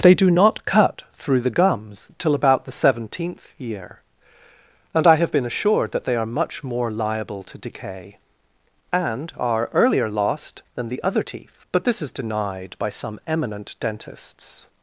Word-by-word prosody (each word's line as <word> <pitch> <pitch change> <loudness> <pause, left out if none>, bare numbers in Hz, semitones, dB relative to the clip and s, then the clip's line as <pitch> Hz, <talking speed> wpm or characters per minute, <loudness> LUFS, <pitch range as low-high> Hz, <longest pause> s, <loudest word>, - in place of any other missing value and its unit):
They 180 0 +11
do 190 -1 +5
not 195 +5 +5
cut 210 0 +4
through 130 -3 0
the 125 +1 0
gums 110 - +1
till 155 -3 +2
about 135 -2 +4
the - - -9
seventeenth 135 +8 0
year, 110 -8 -9 0.9
and 160 - +3
I 165 -2 +10
have 170 +1 +1
been 130 - +1
assured 205 - +1
that - - -3
they 125 - +1
are 115 -1 0
much 115 +5 -3
more 120 -2 -2
liable 110 -2 -4
to - - -15
decay, 95 +1 -10 0.7
and 160 -4 -1
are 115 -1 0
earlier 245 - +4
lost 105 -1 -2
than 120 -2 -5
the 125 - -6
other 190 - +1
teeth; - - -8
but - - +2
this 240 -6 +1
is 150 - -3
denied 105 -6 -4
by - - -2
some 105 -1 -4
eminent 120 -11 -3
dentists. 105 -1 -5
125 Hz, 165 wpm, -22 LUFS, 110-165 Hz, 0.9 s, They